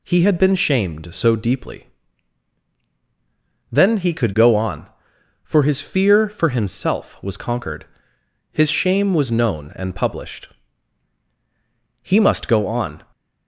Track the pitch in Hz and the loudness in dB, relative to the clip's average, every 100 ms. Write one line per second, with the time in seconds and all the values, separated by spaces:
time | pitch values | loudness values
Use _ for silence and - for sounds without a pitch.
0 | - 175 190 175 190 190 - 131 92 78 | 0 2 2 4 2 2 0 0 -2 -6
1 | 87 - 117 113 113 127 - 53 _ _ | -8 0 2 2 -2 -4 -6 -14 _ _
2 | _ _ _ _ _ _ _ _ _ _ | _ _ _ _ _ _ _ _ _ _
3 | _ _ _ _ _ _ _ 117 196 220 | _ _ _ _ _ _ _ 2 2 2
4 | 175 165 113 101 120 107 110 76 - _ | -2 0 0 4 4 4 0 -6 -12 _
5 | _ _ _ _ _ 156 139 139 - 190 | _ _ _ _ _ 2 2 0 -2 0
6 | 196 208 220 - 160 120 104 - 165 107 | 4 2 2 -2 -2 0 -2 -2 -2 -4
7 | - - 98 - - 120 - 76 - _ | -8 -10 -6 -4 -4 -4 -6 -10 -14 _
8 | _ _ _ _ _ - 156 - 185 196 | _ _ _ _ _ 0 0 0 -2 0
9 | 202 175 127 113 117 78 73 - 92 - | 0 0 0 0 0 -2 -8 -8 -8 -2
10 | 120 - - - - _ _ _ _ _ | -4 -4 -12 -14 -20 _ _ _ _ _
11 | _ _ _ _ _ _ _ _ _ _ | _ _ _ _ _ _ _ _ _ _
12 | - 208 165 95 - 110 98 120 87 76 | 0 2 4 2 2 0 2 -2 -4 -8
13 | _ _ _ _ | _ _ _ _